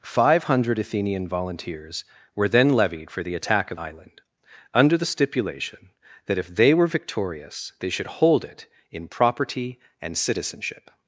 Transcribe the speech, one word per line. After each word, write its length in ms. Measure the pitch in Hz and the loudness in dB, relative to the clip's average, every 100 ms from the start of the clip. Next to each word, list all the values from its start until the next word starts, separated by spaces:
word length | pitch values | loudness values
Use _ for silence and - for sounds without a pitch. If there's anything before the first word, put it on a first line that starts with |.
Five 440 | - - 123 170 | -2 2 4 4
hundred 340 | - 127 117 110 | 4 2 2 0
Athenian 480 | 104 107 101 98 90 | -2 -2 -2 -2 -4
volunteers 760 | 90 90 90 - 78 78 - - _ _ | -4 -4 -6 -10 -12 -12 -14 -14 _ _
were 140 | - 101 | -2 4
then 240 | 117 139 | 6 6
levied 380 | 123 95 82 80 | 4 2 -2 -10
for 120 | - | -8
the 120 | 87 | -6
attack 340 | 87 - 107 92 | -6 0 0 0
of 100 | |
island, 480 | 85 82 78 - _ _ _ _ - _ | -8 -12 -14 -20 _ _ _ _ -20 _
under 240 | 117 147 165 | 4 4 4
the 100 | 170 | -2
stipulation 840 | - 139 131 95 69 - - - _ _ - - | -2 0 0 -4 -6 -12 -12 -20 _ _ -18 -4
that 120 | 92 | -4
if 100 | 90 | -2
they 240 | 90 120 | 4 4
were 140 | 165 170 | 6 2
victorious 880 | 160 - - 95 78 73 - - _ | 0 -6 -6 -6 -8 -12 -14 -16 _
they 100 | 95 | -6
should 160 | - - | -6 -8
hold 380 | - 165 147 | 2 4 4
it 220 | - - - _ _ | 0 -16 -20 _ _
in 180 | 82 82 | -14 -12
property 720 | - 120 123 139 135 123 123 _ _ | 2 2 2 -6 -6 -8 -12 _ _
and 160 | 82 82 | -8 -4
citizenship. 760 | - 98 80 71 - - - _ | -2 -2 -4 -8 -10 -12 -20 _